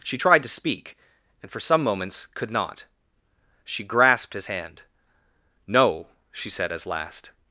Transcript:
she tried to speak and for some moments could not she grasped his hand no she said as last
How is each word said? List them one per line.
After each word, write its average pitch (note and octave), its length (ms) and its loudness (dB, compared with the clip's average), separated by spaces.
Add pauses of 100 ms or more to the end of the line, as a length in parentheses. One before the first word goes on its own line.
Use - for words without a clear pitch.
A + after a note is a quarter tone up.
she - 140 -6
tried E3 280 6
to A#2 60 -10
speak - 480 -6 (440)
and - 80 -18
for A2 100 -10
some D#3+ 240 4
moments G2 500 -2
could A2+ 160 -6
not G#2+ 360 -4 (760)
she - 200 -10
grasped A#2+ 500 4
his G2+ 140 -8
hand E2+ 380 -10 (840)
no G2 400 2 (240)
she - 180 -10
said F2 220 -4
as E2 160 -8
last D#2+ 440 -8 (200)